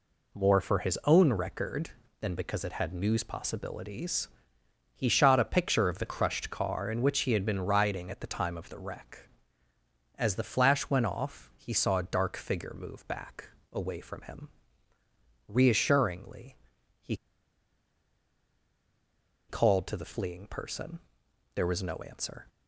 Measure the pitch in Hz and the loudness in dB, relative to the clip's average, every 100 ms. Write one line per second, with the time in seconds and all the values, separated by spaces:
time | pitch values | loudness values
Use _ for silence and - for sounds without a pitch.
0 | _ _ _ 101 98 98 - 98 95 - | _ _ _ 2 6 6 4 0 0 -2
1 | - 170 165 95 90 - 104 143 170 - | 6 8 8 4 -2 -4 -4 -4 -6 -12
2 | _ _ 101 87 - 95 90 - 82 87 | _ _ -4 -4 -4 -4 -4 -4 -4 0
3 | 104 110 - - - 110 95 92 104 98 | 0 0 -2 -6 -4 -6 -6 -8 -8 -8
4 | 180 - - - _ _ _ _ _ _ | -4 -4 -6 -14 _ _ _ _ _ _
5 | 127 - 143 131 110 185 175 - 95 82 | 0 6 6 6 4 0 2 2 2 0
6 | - - - - - - 98 90 101 113 | -6 0 0 0 -8 -4 -2 -2 -2 0
7 | 135 139 - 107 104 98 92 101 104 95 | 0 0 2 2 2 0 2 2 2 0
8 | 90 - - - 87 90 - 92 95 90 | -6 -8 -8 -2 -2 -2 -10 -10 -8 -10
9 | - - - _ _ _ _ _ _ _ | -12 -20 -20 _ _ _ _ _ _ _
10 | _ - 120 98 - - 127 143 - 135 | _ -2 -2 0 -2 4 4 4 2 2
11 | 110 90 135 - - _ - 113 113 95 | 2 -2 -6 -8 -20 _ -4 -2 2 0
12 | 90 92 95 - - 95 - 92 90 85 | 0 -2 -2 -4 -4 -4 -4 -8 -10 -12
13 | - - - - - - _ 101 90 85 | -8 -8 -8 -14 -18 -20 _ -4 -4 -6
14 | - 82 - - 147 _ _ _ _ _ | -8 -12 -10 -12 -14 _ _ _ _ _
15 | _ _ _ _ - 107 131 110 - 143 | _ _ _ _ -2 4 4 4 4 4
16 | 107 87 - - 135 - _ _ _ _ | 4 -2 -10 -16 -18 -20 _ _ _ _
17 | - 107 _ _ _ _ _ _ _ _ | -6 -6 _ _ _ _ _ _ _ _
18 | _ _ _ _ _ _ _ _ _ _ | _ _ _ _ _ _ _ _ _ _
19 | _ _ _ _ _ - 113 98 95 92 | _ _ _ _ _ 2 4 4 0 -8
20 | 95 - 92 90 101 - - - - 170 | -6 -4 -4 -6 -10 -10 -8 -8 -8 -12
21 | _ _ _ _ _ - 90 90 90 80 | _ _ _ _ _ -2 0 0 -4 -6
22 | - - - - - _ | -10 -10 -10 -10 -18 _